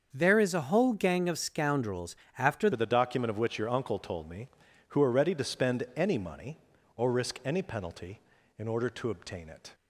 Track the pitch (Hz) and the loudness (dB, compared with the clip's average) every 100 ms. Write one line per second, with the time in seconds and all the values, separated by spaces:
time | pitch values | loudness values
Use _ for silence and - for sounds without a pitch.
0 | _ 131 175 220 202 175 123 208 254 208 | _ 2 6 6 4 0 2 4 4 2
1 | 185 180 175 160 - - 147 143 110 92 | 2 2 0 -2 -6 0 2 2 0 -4
2 | 85 - - - 135 - 214 131 110 120 | -8 -12 -20 0 0 2 0 2 2 4
3 | 123 135 117 104 117 - 110 123 127 101 | 4 0 -2 0 -2 -2 -2 -2 -2 -6
4 | - 87 78 87 123 _ _ _ _ 143 | -4 -8 -8 -14 -14 _ _ _ _ 2
5 | 139 123 156 165 127 - 127 123 120 - | 4 4 2 0 -4 0 0 0 -6 -2
6 | 196 139 87 73 113 160 _ _ _ - | -2 -2 -4 -10 -14 -16 _ _ _ -2
7 | 123 123 120 - 131 180 - 113 87 - | 0 2 -2 -6 -4 -4 -4 -8 -8 -12
8 | 87 104 _ _ _ - 107 113 123 - | -16 -16 _ _ _ -10 -4 -2 -2 -4
9 | 120 95 - 92 78 71 - - | -6 -6 -10 -14 -14 -18 -20 -20